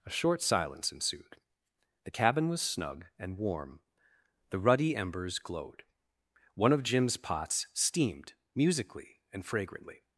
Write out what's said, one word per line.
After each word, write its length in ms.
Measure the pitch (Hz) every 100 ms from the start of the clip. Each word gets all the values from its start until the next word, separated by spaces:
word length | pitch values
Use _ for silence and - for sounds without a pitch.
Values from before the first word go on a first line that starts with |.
A 40 | -
short 320 | - 170 170
silence 500 | - 98 76 76 -
ensued. 460 | 71 - - - - _ _ _ _ _ _
The 60 | -
cabin 380 | - 117 143 160
was 120 | 170
snug 440 | - - 78 69 85 _
and 180 | 92 95
warm; 440 | 107 82 69 73 _ _ _ _ _ _ _
the 100 | 95
ruddy 360 | 107 131 156
embers 440 | 120 92 90 90 87
glowed; 440 | - 85 - - _ _ _ _ _ _ _
one 160 | - 113
of 140 | 147
Jim's 320 | 117 127 127 -
pots 500 | - 80 80 - -
steamed 640 | - - 180 131 71 - _ _
musically 680 | 127 156 156 - - - _ _
and 120 | 98
fragrantly. 580 | - 110 95 - - - _